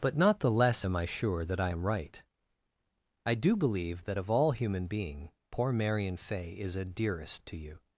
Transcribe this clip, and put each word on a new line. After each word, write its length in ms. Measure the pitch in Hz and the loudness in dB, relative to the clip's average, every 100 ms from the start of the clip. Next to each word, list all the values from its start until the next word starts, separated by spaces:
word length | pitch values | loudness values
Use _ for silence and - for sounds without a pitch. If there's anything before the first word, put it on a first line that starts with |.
But 160 | 135 147 | 2 4
not 220 | 190 208 | 4 4
the 120 | 123 | 4
less 340 | 110 123 117 | 6 4 4
am 120 | 95 | 0
I 100 | 90 | 0
sure 400 | 85 - 113 87 | -2 0 0 0
that 140 | 82 92 | -2 0
I 120 | 92 | 0
am 180 | 85 92 | 0 0
right. 360 | 107 73 - _ _ _ _ _ _ _ _ _ _ | -2 -4 -14 _ _ _ _ _ _ _ _ _ _
I 100 | 120 | -2
do 220 | 117 151 220 | 2 4 4
believe 480 | 143 98 85 87 | 2 2 -2 -4
that 140 | - 98 | -4 -4
of 140 | 92 | 2
all 220 | 117 156 | 2 4
human 360 | 123 113 95 90 | 2 0 0 -2
being 420 | 107 87 73 78 _ _ | -4 -4 -8 -14 _ _
poor 200 | - 127 | -2 0
Marion 440 | 117 107 107 98 90 | 2 0 0 -2 -6
Fay 340 | - 98 85 85 | -6 -6 -6 -6
is 160 | 98 | -6
a 100 | 92 | -4
dearest 640 | 92 90 110 87 76 - - | -6 -2 -2 -2 -6 -10 -10
to 100 | 82 | -12
you. 220 | 76 80 _ | -12 -14 _